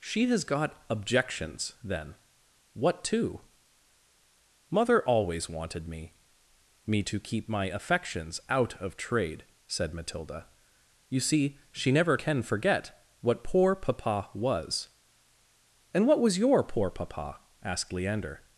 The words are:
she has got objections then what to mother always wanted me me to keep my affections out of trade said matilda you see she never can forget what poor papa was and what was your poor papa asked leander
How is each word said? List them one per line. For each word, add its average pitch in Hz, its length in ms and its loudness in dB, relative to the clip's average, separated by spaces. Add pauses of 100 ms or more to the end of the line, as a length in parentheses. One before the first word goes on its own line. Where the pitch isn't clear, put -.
she 240 280 0
has 220 140 4
got 143 460 -2
objections 107 920 0
then 82 320 -6 (580)
what 151 300 0
to 196 380 -2 (1300)
mother 233 340 4
always 98 420 2
wanted 82 400 -8
me 80 260 -10 (760)
me 107 160 2
to 104 160 -4
keep - 280 -6
my 104 180 -2
affections 92 760 -4 (100)
out 127 320 0
of 95 160 -8
trade 87 460 -2 (240)
said 80 260 -2
matilda 80 560 -10 (600)
you 131 100 0
see 143 400 0 (120)
she - 200 0
never 147 260 4
can 139 280 0
forget - 760 -2
what 117 240 0
poor 185 320 4
papa 110 580 -2
was 101 560 -2 (1040)
and 202 140 4
what 285 140 6
was 202 180 4
your 233 240 6
poor 98 280 0
papa 76 500 -8 (200)
asked 90 300 -6
leander 92 540 -4 (120)